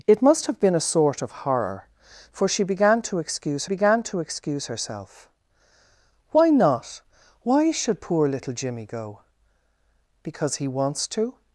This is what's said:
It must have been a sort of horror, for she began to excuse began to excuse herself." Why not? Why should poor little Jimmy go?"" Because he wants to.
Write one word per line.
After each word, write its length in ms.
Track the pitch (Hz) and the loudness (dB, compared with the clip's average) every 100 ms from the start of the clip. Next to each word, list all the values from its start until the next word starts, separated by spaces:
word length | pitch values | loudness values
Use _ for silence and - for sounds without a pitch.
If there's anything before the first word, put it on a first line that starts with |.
| - | 4
It 140 | 214 | 4
must 260 | 262 320 - | 6 4 0
have 120 | 262 | 0
been 160 | 196 | 2
a 140 | 170 - | 2 0
sort 320 | 165 147 131 | 2 2 0
of 240 | 127 - | -10 -8
horror, 420 | 143 127 98 95 _ _ _ - - | -2 0 -2 -6 _ _ _ -20 -20
for 160 | - 190 | -2 -2
she 160 | - | 0
began 380 | 185 190 208 226 | -2 2 4 2
to 160 | - 185 | 0 -6
excuse 460 | 156 - 156 143 | -4 -6 -4 -4
began 380 | - 190 202 226 | -4 0 2 2
to 160 | 226 190 | 0 -6
excuse 460 | 156 - - 143 | -6 -8 -6 -6
herself." 640 | - 117 - 107 98 - _ _ _ _ _ _ _ _ _ _ _ | -6 -8 -8 -10 -14 -20 _ _ _ _ _ _ _ _ _ _ _
Why 200 | 311 330 | 4 6
not? 500 | 285 165 120 - - _ _ _ _ | 6 4 2 -6 -20 _ _ _ _
Why 300 | 233 277 320 | 0 2 2
should 300 | 302 - 190 | 0 -4 -4
poor 280 | - 165 147 | -2 2 2
little 240 | 135 - | 0 -6
Jimmy 320 | 123 131 120 | -6 -6 -8
go?"" 360 | 104 117 107 101 _ _ _ _ _ _ _ _ _ _ | -10 -10 -10 -14 _ _ _ _ _ _ _ _ _ _
Because 340 | - - 151 - | -14 -6 -6 -4
he 100 | 139 | -6
wants 400 | 131 135 147 - | -2 -2 -4 -6
to. 260 | - 233 - _ | -4 -4 -6 _